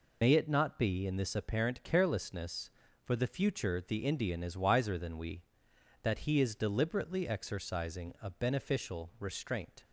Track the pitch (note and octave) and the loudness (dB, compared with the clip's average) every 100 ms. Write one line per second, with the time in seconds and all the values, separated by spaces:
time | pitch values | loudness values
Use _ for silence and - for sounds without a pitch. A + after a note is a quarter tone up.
0 | _ _ A#2+ D3+ D3+ D3 D3+ - G#2+ F2+ | _ _ 6 6 6 2 2 2 2 2
1 | F#2+ F#2+ F#2+ G#2+ - A2 A#2 B2+ - E3+ | 0 0 0 -2 -2 0 0 -2 0 2
2 | F#3 G#2 - F2+ E2 - - _ _ _ | 4 0 -4 -8 -6 -8 -12 _ _ _
3 | - A#2+ B2 - G3+ F#3+ G2+ F2+ F2+ G#2+ | -4 0 0 0 -2 0 0 -2 -2 -2
4 | C3 D3+ G#2 E2+ F2 F2+ F#2+ B2 A2 F2 | 0 0 0 0 -4 0 4 4 4 -2
5 | E2+ D#2+ E2 E2+ _ _ _ _ _ _ | -4 -6 -6 -8 _ _ _ _ _ _
6 | A2+ G#2+ - D3 B2+ G#2+ G#2+ G#2 D#3+ G3+ | -2 -2 2 2 2 0 0 2 0 0
7 | E3 F#3 F3 G#2 - G2+ - F2+ E2 E2+ | -2 -4 -2 -4 -4 -6 -4 -4 -4 -6
8 | E2+ - G2+ - A#2+ C#3 - C3+ - E2+ | -8 -8 -10 -2 0 0 0 -2 -2 -8
9 | E2 - G2 - - A#2+ E2+ - _ | -8 -8 -8 -6 -6 -6 -6 -16 _